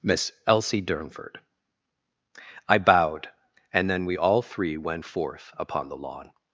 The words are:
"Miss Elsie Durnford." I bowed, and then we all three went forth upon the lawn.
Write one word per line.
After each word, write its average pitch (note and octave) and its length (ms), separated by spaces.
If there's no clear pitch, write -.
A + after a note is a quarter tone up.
"Miss - 280
Elsie A2 340
Durnford." D#2 560
I G#2 120
bowed, E2+ 500
and F#2+ 160
then F#2 180
we F2+ 120
all G2 240
three F2 340
went D#2+ 300
forth D#2 540
upon C#2 320
the C#2 80
lawn. C2+ 340